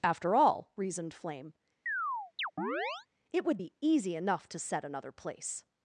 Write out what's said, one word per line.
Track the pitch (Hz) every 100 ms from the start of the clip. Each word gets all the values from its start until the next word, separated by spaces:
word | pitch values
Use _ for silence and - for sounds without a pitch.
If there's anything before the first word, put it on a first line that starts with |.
"After | 175 165 175
all," | 233 302 - -
reasoned | - 196 180 165
Flame, | - 175 143 156 _ _ _ - 1077 1077 988 762 - 932 - - 539 508 698 - _ _
"it | -
would | 330
be | 220 175 _
easy | 302 311 190 160
enough | 190 175 -
to | 165
set | - 165
another | 147 139 131
place! | - 165 - - - _ _